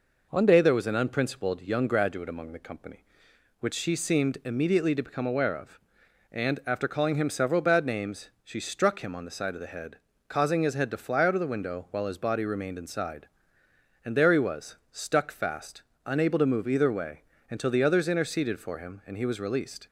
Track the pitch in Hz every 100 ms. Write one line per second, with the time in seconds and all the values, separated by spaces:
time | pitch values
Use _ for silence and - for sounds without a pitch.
0 | _ _ _ 175 208 175 160 123 110 110
1 | 127 - 123 - 95 90 90 113 127 113
2 | 101 90 87 85 80 82 - 85 80 -
3 | _ _ _ _ _ _ 117 - - 165
4 | - 160 139 127 131 120 165 185 160 139
5 | 123 - 127 131 127 76 - - _ _
6 | _ _ _ 113 123 143 - 123 135 147
7 | 151 151 151 - 127 170 160 170 143 110
8 | 101 101 - _ - 113 - - 196 202
9 | 104 90 87 - 98 87 85 90 80 -
10 | _ _ _ 147 147 165 156 135 127 110
11 | - 127 170 185 165 113 92 90 90 104
12 | 101 90 113 113 107 101 95 90 85 -
13 | 87 78 - _ _ _ _ _ _ _
14 | 120 117 160 165 110 76 - - _ -
15 | - 151 - - 92 76 - - _ _
16 | - 139 165 156 143 120 120 135 143 101
17 | 80 76 _ _ _ 117 135 123 139 180
18 | 160 170 156 - 127 95 - 82 87 95
19 | - 104 123 104 101 127 87 - -